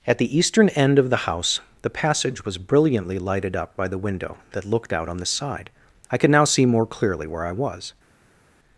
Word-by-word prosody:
At 120 0 +3
the 125 +3 -1
eastern 180 +4 +5
end 140 -3 +3
of 135 -2 +5
the 120 - +2
house 85 -5 0 0.2
the - - -2
passage 130 -8 -1
was 100 -3 -5
brilliantly 100 - +1
lighted 95 +1 -4
up 95 - -6
by 95 - -3
the 95 +1 -7
window 95 -1 -7
that - - -8
looked 115 +3 -3
out 80 +1 -3
on 85 - -8
the 90 - -9
side; - - -3 0.4
I - - +1
could 160 - +4
now 150 +1 +7
see 140 -3 +4
more 115 -2 +3
clearly 80 - -4
where 85 +1 -7
I 85 - -5
was. 90 - -6
110 Hz, 210 wpm, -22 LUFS, 95-140 Hz, 0.4 s, now